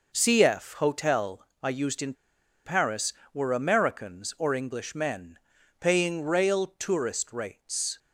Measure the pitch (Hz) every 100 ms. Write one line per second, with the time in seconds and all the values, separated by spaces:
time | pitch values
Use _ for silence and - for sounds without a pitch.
0 | _ - - 233 160 104 - - 147 143
1 | 156 127 101 92 _ _ 135 131 143 131
2 | 139 131 _ _ _ _ - 185 139 107
3 | - - - 143 135 123 147 220 160 -
4 | 104 90 104 - 156 131 131 120 - 151
5 | 151 101 87 85 _ _ _ _ 175 180
6 | 175 170 147 175 196 196 185 _ - 175
7 | 117 - - 117 104 - _ - - -
8 | _